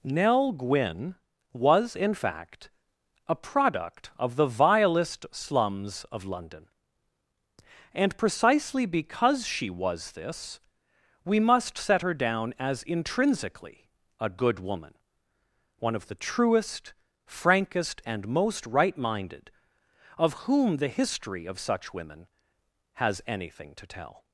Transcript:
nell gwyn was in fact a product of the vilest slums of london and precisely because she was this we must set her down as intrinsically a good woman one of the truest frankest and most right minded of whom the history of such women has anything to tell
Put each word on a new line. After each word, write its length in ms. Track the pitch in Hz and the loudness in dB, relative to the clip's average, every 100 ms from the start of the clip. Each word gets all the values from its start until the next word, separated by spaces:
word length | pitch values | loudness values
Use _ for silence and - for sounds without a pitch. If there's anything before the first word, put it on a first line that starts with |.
nell 480 | 135 151 208 254 269 | -2 2 4 4 2
gwyn 600 | 156 123 139 107 82 151 - _ _ _ | -4 0 2 2 -4 -8 -10 _ _ _
was 420 | 123 131 175 233 | 2 6 6 4
in 200 | - 202 | -2 -2
fact 580 | 202 110 80 82 - - _ _ _ _ _ - | 0 -4 -4 -14 -20 -20 _ _ _ _ _ -6
a 80 | |
product 800 | - - 277 269 113 85 - - - | -6 -2 2 2 0 -8 -12 -20 -4
of 200 | 123 123 | -2 2
the 100 | 143 | 2
vilest 800 | 113 156 214 202 165 170 - - | 6 6 8 6 2 -2 -6 -14
slums 720 | - - 131 104 98 101 - - | -14 0 2 2 -2 -6 -10 -12
of 120 | 110 | -12
london 440 | 95 87 82 82 80 _ _ _ _ _ _ _ _ _ _ - - | -8 -10 -10 -18 -20 _ _ _ _ _ _ _ _ _ _ -20 -12
and 240 | - 190 - | 0 0 2
precisely 720 | 220 - 226 294 - 269 226 | -2 4 4 4 0 -4 -2
because 580 | 165 151 - 247 277 | -2 -4 2 2 2
she 240 | 220 - 104 | -4 -6 -6
was 440 | 87 92 85 - | -2 -2 -4 -10
this 480 | - 85 - - - _ _ _ _ _ _ | -10 -10 -10 -14 -18 _ _ _ _ _ _
we 160 | 175 214 | 0 2
must 360 | 220 247 - - | 6 4 2 -8
set 260 | - 190 | 2 2
her 120 | 180 | 2
down 400 | 156 120 113 113 - | 0 0 0 -4 -4
as 240 | 131 131 | -4 -4
intrinsically 1040 | - 170 156 - 285 233 101 - 85 - _ _ _ _ | -2 -4 -2 2 2 2 -4 -10 -20 -20 _ _ _ _
a 80 | 110 | -6
good 300 | 90 123 98 | 0 0 0
woman 400 | 92 95 78 _ _ _ _ _ _ _ _ _ | -4 -6 -8 _ _ _ _ _ _ _ _ _
one 160 | 117 | -2
of 140 | 113 - | -2 -6
the 120 | - | -10
truest 720 | - - 233 226 - - - - _ _ | -6 2 4 4 0 -12 -16 -20 _ _
frankest 800 | _ - 170 190 190 180 165 - | _ 0 4 4 2 -4 -4 -8
and 240 | - 110 98 | -6 -6 -2
most 380 | 143 214 - | 0 0 -4
right 320 | 113 127 180 151 | 0 2 2 0
minded 520 | 120 107 92 73 - _ _ _ _ _ - - | -4 -4 -6 -12 -20 _ _ _ _ _ -20 0
of 240 | 165 - | 0 0
whom 300 | - 285 247 | 0 2 2
the 140 | 147 139 | 2 -2
history 560 | - 269 - 113 90 | 0 -2 -4 -8 -8
of 120 | 85 92 | -8 -8
such 360 | - 98 - | -2 -2 -4
women 340 | 92 80 76 87 _ _ _ _ _ _ | -10 -10 -16 -20 _ _ _ _ _ _
has 260 | - 117 98 - | -2 -2 -2 -6
anything 460 | 104 85 - 73 | -6 -8 -12 -18
to 120 | 71 - | -18 -18
tell 360 | 95 69 - _ | -14 -14 -18 _